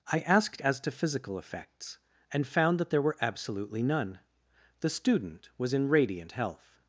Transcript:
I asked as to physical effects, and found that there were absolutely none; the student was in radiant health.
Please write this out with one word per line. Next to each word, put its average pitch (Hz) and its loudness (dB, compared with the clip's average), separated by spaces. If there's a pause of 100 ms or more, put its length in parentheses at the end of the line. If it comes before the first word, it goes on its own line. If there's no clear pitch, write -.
I 156 0
asked 196 2
as 135 0
to 147 -4
physical 123 -4
effects, - -14 (340)
and 143 0
found 170 2
that 170 -2
there 147 2
were 151 0
absolutely 107 -4
none; 123 -2 (600)
the 165 -2
student 110 0
was 123 0
in 139 2
radiant 101 2
health. - -8 (120)